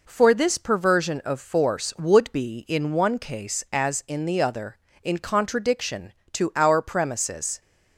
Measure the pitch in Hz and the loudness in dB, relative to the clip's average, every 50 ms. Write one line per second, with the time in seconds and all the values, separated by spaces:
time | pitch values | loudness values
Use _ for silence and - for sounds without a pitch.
0 | _ - - - 240 226 233 214 302 349 - - _ - 220 190 175 185 180 180 | _ -20 2 6 6 6 6 4 2 0 0 -4 _ -2 -2 2 4 4 4 4
1 | 160 170 156 139 - - 139 131 - - - 170 147 123 104 - - - - - | 2 -2 -6 -6 -4 -6 -6 -6 -6 -2 0 2 2 2 0 -2 -6 -10 -8 -6
2 | 156 165 190 226 240 - - 143 123 117 113 120 - - 170 156 151 151 151 160 | 0 6 6 6 6 4 -6 -6 -6 -6 -10 -12 -6 -4 -4 -2 -2 -2 0 0
3 | 185 214 240 233 - - 135 107 104 104 - - - _ - 139 135 139 143 - | 0 0 -2 -4 -8 -10 -10 -10 -8 -8 -8 -8 -8 _ -2 0 0 0 -2 -4
4 | - - 147 147 156 165 180 185 151 123 120 117 107 101 - _ _ _ _ _ | -8 -6 -6 -4 -4 -2 0 0 0 0 -2 -6 -10 -12 -14 _ _ _ _ _
5 | _ 170 175 175 - - 214 208 208 202 - 240 208 240 247 - - - 123 98 | _ -6 -6 -4 -4 -2 0 0 0 0 -4 -2 0 0 -2 -2 -4 -8 -8 -10
6 | 90 92 _ _ _ _ - - 185 160 _ 147 156 156 156 160 160 - - 185 | -12 -14 _ _ _ _ -4 -2 -2 -2 _ 4 4 4 4 4 0 -2 -2 -2
7 | 160 139 123 - - - 87 82 - - - - _ _ _ _ _ _ _ | -2 -2 -2 -4 -6 -6 -6 -8 -8 -8 -8 -10 _ _ _ _ _ _ _